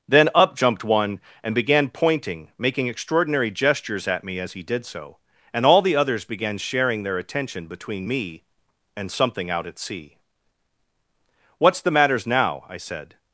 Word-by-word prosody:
"Then 150 +3 +7
up 185 - +6
jumped 125 -5 +1
one 105 -2 0 0.2
and 110 0 -4
began 145 +3 +3
pointing, 140 - -2
making 130 +2 -1
extraordinary 145 -1 -1
gestures 110 -5 -1
at 90 -2 -2
me 95 -1 -7
as 90 - -8
he 95 - -12
did 120 +5 -5
so, - - -13 0.4
and 120 +2 -1
all 175 +7 +9
the 190 -5 +1
others 135 -7 0
began 110 -2 -5
sharing 125 -1 -1
their 95 -2 -3
attention 95 -3 -7
between 95 +3 -9
me 105 -11 -5 0.5
and 100 -3 -8
something 120 -9 -1
out 85 0 -3
at - - -14
sea. 75 - -10 1.4
'What's - - +4
the - - +1
matters 140 -7 +3
now?' 130 +2 0
I - - -12
said. - - -11
120 Hz, 165 wpm, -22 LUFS, 95-135 Hz, 1.4 s, all